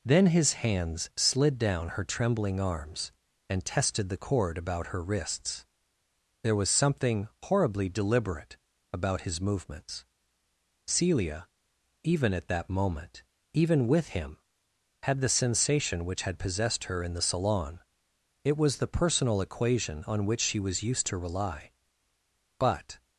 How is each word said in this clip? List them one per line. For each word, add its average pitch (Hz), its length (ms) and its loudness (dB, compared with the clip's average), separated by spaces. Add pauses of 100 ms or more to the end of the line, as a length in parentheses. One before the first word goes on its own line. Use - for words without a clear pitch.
Then 170 240 6
his 165 260 4
hands 87 600 -2
slid 135 440 2
down 87 300 0
her 98 140 -4
trembling 107 560 0
arms 82 520 -4 (380)
and 95 140 0
tested - 460 -2
the 95 80 -4
cord 92 400 0
about 87 300 -4
her 90 160 -4
wrists. - 640 -4 (760)
There 113 120 2
was 101 140 2
something 120 580 2 (160)
horribly 110 440 2
deliberate 98 720 -2 (340)
about 92 300 -2
his 82 180 -6
movements. - 680 -6 (800)
Celia, 95 600 0 (560)
even 147 300 2
at 87 140 -2
that 87 220 -2
moment, 92 540 -2 (300)
even 156 340 4
with 151 220 2
him, 76 280 -8 (680)
had 135 180 -2
the 131 80 0
sensation 120 760 0
which 90 200 -4
had 90 160 -6
possessed 101 460 -2
her 90 180 -4
in 87 100 -4
the 87 80 -4
salon. 90 580 0 (640)
It 147 140 2
was 151 200 2
the 120 100 -2
personal 127 520 2
equation 104 680 -2
on 104 180 0
which 113 160 0
she - 200 0
was 95 220 -2
used 120 260 -2
to 95 100 -4
rely. 87 540 -6 (840)
But 110 420 -2 (180)